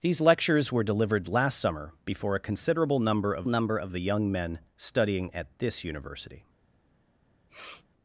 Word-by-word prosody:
These 175 -1 +2
Lectures 155 -4 +5
were 120 -2 +2
delivered 105 -3 0
last 125 +7 +3
Summer 75 -1 -2
before 100 +1 -3
a - - -1
considerable 145 +7 +1
number 105 -3 +1
of 130 - -4
number 115 -2 0
of 95 - -9
the 90 - -5
young 100 +2 0
men 85 -3 -4 0.2
studying 95 -4 -1
at - - -10
this - - -2
University. - - -11
105 Hz, 150 wpm, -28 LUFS, 95-125 Hz, 0.2 s, Lectures